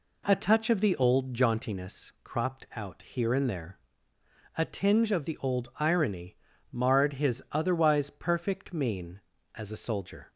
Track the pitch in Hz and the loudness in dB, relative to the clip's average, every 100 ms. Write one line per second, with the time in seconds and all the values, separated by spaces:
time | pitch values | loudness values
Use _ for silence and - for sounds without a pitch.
0 | _ _ - 196 - 220 - 208 202 175 | _ _ 0 2 4 2 4 2 2 4
1 | 123 131 131 120 123 110 - 95 92 - | 4 4 0 2 2 2 -2 -6 -6 -10
2 | - _ - 120 123 127 - - 101 - | -14 _ -6 -2 -2 -6 -12 -8 -8 -10
3 | - - 113 131 135 90 82 - _ _ | -10 -2 0 2 0 -2 -8 -16 _ _
4 | _ _ _ _ _ - 160 - 202 214 | _ _ _ _ _ -6 -6 0 2 2
5 | 220 190 143 143 135 127 123 - 156 175 | 2 0 -2 -4 -2 -2 -4 -4 0 2
6 | 131 92 90 _ _ _ _ 123 123 135 | 0 -2 -10 _ _ _ _ -2 2 4
7 | 143 131 143 120 - 151 160 170 156 147 | 2 0 -2 -2 -4 -2 0 2 4 2
8 | 143 _ - 170 - 185 - 170 127 95 | -2 _ -2 -2 -2 -6 -6 -2 -2 -2
9 | 87 95 _ _ _ - 104 107 - 104 | -8 -14 _ _ _ -10 -8 -6 -2 -4
10 | 90 76 - | -4 -14 -16